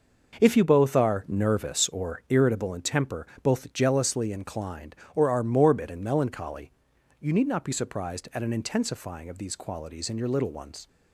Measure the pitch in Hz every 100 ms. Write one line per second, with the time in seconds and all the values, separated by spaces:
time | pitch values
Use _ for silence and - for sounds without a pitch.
0 | _ _ _ - 226 233 170 143 139 139
1 | 113 101 - 98 107 107 73 - - 92
2 | 90 80 _ 131 131 107 98 90 - 147
3 | 135 82 - - 139 127 - - 127 135
4 | 123 127 110 98 95 110 98 80 76 -
5 | - - 147 123 113 123 151 123 80 85
6 | 101 147 127 - 78 71 71 _ _ _
7 | _ _ 147 175 277 196 - - 117 104
8 | 90 90 - 120 117 117 110 226 240 -
9 | - 82 80 90 98 - - 87 78 80
10 | 85 113 123 135 110 73 71 - - _
11 | _